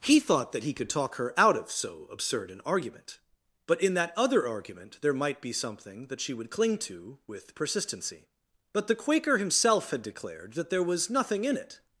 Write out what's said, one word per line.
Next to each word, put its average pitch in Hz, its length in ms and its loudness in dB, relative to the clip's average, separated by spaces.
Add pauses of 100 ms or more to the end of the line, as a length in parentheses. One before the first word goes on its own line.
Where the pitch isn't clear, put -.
He 294 180 8
thought 147 320 2
that 110 120 -4
he 143 100 -2
could 117 160 -6
talk 139 260 -2
her 123 220 -4
out 196 180 8
of - 140 -6
so 85 420 -8
absurd - 380 -4
an 92 160 -16
argument. 156 540 -4 (480)
But 165 140 2
in 185 120 4
that 170 240 0
other 240 300 4
argument 101 540 -8
there 147 120 2
might 139 280 -2
be 120 120 -8
something 110 540 -8
that 127 120 -10
she - 140 -6
would 113 160 -8
cling 220 300 2
to 98 480 -12
with 101 260 -14
persistency. - 720 -6 (460)
But 208 140 0
the 226 80 4
Quaker 294 420 2
himself 202 540 4
had 135 100 -2
declared 98 520 -10
that 160 180 -4
there 185 100 2
was 175 300 0
nothing 233 340 0
in 277 100 0
it. - 260 -8 (180)